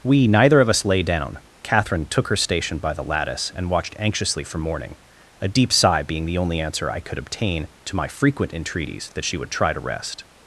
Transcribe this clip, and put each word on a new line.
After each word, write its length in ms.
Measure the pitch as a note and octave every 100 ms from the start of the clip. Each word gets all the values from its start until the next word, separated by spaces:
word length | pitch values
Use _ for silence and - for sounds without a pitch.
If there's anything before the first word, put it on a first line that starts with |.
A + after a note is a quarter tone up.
We 240 | B2+ C#3 A#2+
neither 340 | G#2+ C3+ D3
of 100 | A#2
us 160 | G#2+ G2+
lay 160 | F#2+
down: 380 | F2 E2+ C2 - - _
Catherine 440 | - A2 - F2 D2+
took 220 | - -
her 80 | G#2
station 420 | - E2+ - D#2
by 160 | D#2
the 100 | C#2+
lattice, 480 | C#2+ D2+ C#2 B1+ - -
and 140 | F2+
watched 260 | F2 - -
anxiously 440 | G#2+ - G2+ -
for 140 | D2 D#2+
morning; 400 | D#2+ D#2 A1 - _ _ _ _
a 80 | G2
deep 240 | C3 B2
sigh 300 | - G2 D#2+
being 220 | C#2+ D#2+
the 140 | D#2+ F2
only 220 | F2+ E2
answer 300 | D#2 - D2
I 100 | D#2+
could 180 | - -
obtain 500 | - - G#2+ E2 D2+ _ -
to 100 | F#2+
my 100 | C#2+
frequent 480 | - C#3+ C#3 F2
entreaties 560 | E2 D#2+ F2+ D2 - -
that 100 | -
she 120 | - E2+
would 140 | B1+
try 220 | - F2
to 80 | D2
rest. 440 | B1 G#1 - - - _